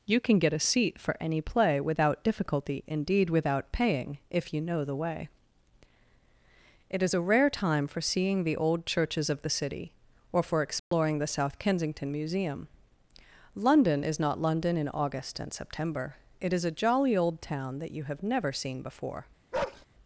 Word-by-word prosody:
You 220 Hz, +3 st, +4 dB
can 225 Hz, -5 st, +5 dB
get 160 Hz, -3 st, +4 dB
a 155 Hz, -, 0 dB
seat 225 Hz, +3 st, +3 dB
for -, -, -2 dB
any 160 Hz, -1 st, -1 dB
play 210 Hz, -6 st, +3 dB
without 155 Hz, 0 st, +1 dB
difficulty 145 Hz, -11 st, -1 dB
indeed, 170 Hz, +5 st, +2 dB
without 155 Hz, -5 st, +1 dB
paying, 145 Hz, -, 0 dB
if 175 Hz, -2 st, -2 dB
you 150 Hz, -, -1 dB
know 165 Hz, -1 st, -2 dB
the 140 Hz, 0 st, -4 dB
way. 160 Hz, +1 st, -5 dB, 1.6 s
It 190 Hz, 0 st, -1 dB
is 185 Hz, 0 st, +2 dB
a 185 Hz, -, +3 dB
rare 225 Hz, +11 st, +6 dB
time 155 Hz, -, 0 dB
for 160 Hz, +3 st, -6 dB
seeing 185 Hz, +3 st, +1 dB
the 155 Hz, -2 st, 0 dB
old 165 Hz, +1 st, 0 dB
churches 160 Hz, -2 st, 0 dB
of 150 Hz, -2 st, -2 dB
the 155 Hz, -, -4 dB
City 145 Hz, -1 st, -3 dB, 0.4 s
or 175 Hz, -, +4 dB
for 165 Hz, -2 st, +1 dB
exploring 155 Hz, +1 st, 0 dB
the 150 Hz, -, -1 dB
South 140 Hz, -2 st, -2 dB
Kensington 155 Hz, -8 st, -1 dB
Museum. 155 Hz, +1 st, -3 dB, 0.9 s
London 245 Hz, -, +5 dB
is 155 Hz, +1 st, -2 dB
not 150 Hz, -1 st, 0 dB
London 160 Hz, +2 st, +1 dB
in 150 Hz, -3 st, -1 dB
August 135 Hz, -2 st, -4 dB
and -, -, -9 dB
September; 155 Hz, -3 st, -5 dB, 0.3 s
it 185 Hz, -1 st, 0 dB
is 175 Hz, -1 st, 0 dB
a 170 Hz, -, +1 dB
jolly 235 Hz, -, +3 dB
old 170 Hz, -3 st, +1 dB
town 135 Hz, -2 st, -6 dB
that 165 Hz, +2 st, -8 dB
you 155 Hz, -, -7 dB
have 145 Hz, +2 st, -8 dB
never 220 Hz, -, -1 dB
seen 130 Hz, -1 st, -4 dB
before. -, -, -9 dB
160 Hz, 175 wpm, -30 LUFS, 150-185 Hz, 1.6 s, rare